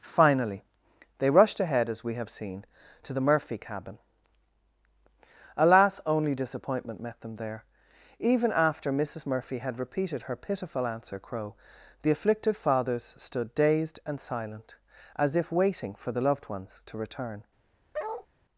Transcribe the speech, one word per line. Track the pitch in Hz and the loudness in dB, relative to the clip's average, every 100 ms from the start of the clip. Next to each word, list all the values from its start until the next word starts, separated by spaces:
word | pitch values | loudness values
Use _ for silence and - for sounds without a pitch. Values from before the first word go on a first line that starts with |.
Finally, | - - 156 135 113 98 _ _ _ _ - _ | -2 6 6 6 0 -6 _ _ _ _ -20 _
they | 135 | 6
rushed | 156 214 - | 8 6 4
ahead, | 175 131 117 | 0 0 0
as | 110 | -4
we | 117 | -6
have | 117 110 | -6 -8
seen, | - 104 95 - _ - - | -8 -8 -10 -14 _ -20 -18
to | - | -6
the | 131 | 0
Murphy | 131 151 - 113 | 2 2 0 -10
cabin. | - 101 95 107 _ _ _ _ _ _ _ _ _ _ _ _ - - - - | -8 -10 -12 -18 _ _ _ _ _ _ _ _ _ _ _ _ -20 -20 -12 2
Alas! | 160 185 196 - - | 8 8 6 2 -2
only | 156 151 131 | 0 0 -2
disappointment | 127 120 - 131 117 104 | -4 -6 -4 -6 -6 -10
met | 117 - | -10 -10
them | 113 | -12
there. | 110 110 110 _ _ _ - - _ | -8 -8 -8 _ _ _ -20 -20 _
Even | 233 247 226 | 0 2 2
after | - 160 147 147 | 2 2 0 -2
Missus | 135 151 160 143 | 0 -2 -4 -4
Murphy | 131 - 123 | -4 -4 -6
had | 131 120 | -6 -6
repeated | 127 - 190 135 | -6 -4 -4 -4
her | - 120 | -6 -10
pitiful | - 202 175 135 123 | -6 -6 -4 -4 -4
answer, | 113 - 98 | -6 -8 -12
"Crow," | - 120 104 - - - - _ | -8 -8 -8 -12 -20 -20 -20 _
the | 151 | 0
afflicted | 151 202 214 220 208 | 2 2 2 0 0
fathers | 151 131 123 120 - - | 0 2 0 -4 -6 -12
stood | - 127 113 - | -8 -6 -4 2
dazed | 151 156 160 - - | 4 4 -2 -8 -10
and | 143 | -8
silent, | - 120 110 107 - - _ - - | -6 -6 -6 -12 -18 -20 _ -20 -14
as | - 143 | -2 0
if | 160 160 | 0 0
waiting | 170 190 185 101 | 0 0 0 -8
for | 104 - | -8 -6
the | 120 | 0
loved | 131 139 - | 0 0 -4
ones | 101 95 - - | -10 -10 -18 -14
to | 110 | -10
return. | 110 - 120 104 - _ _ _ _ 605 440 466 - _ _ | -8 -8 -10 -10 -16 _ _ _ _ -10 -8 -10 -14 _ _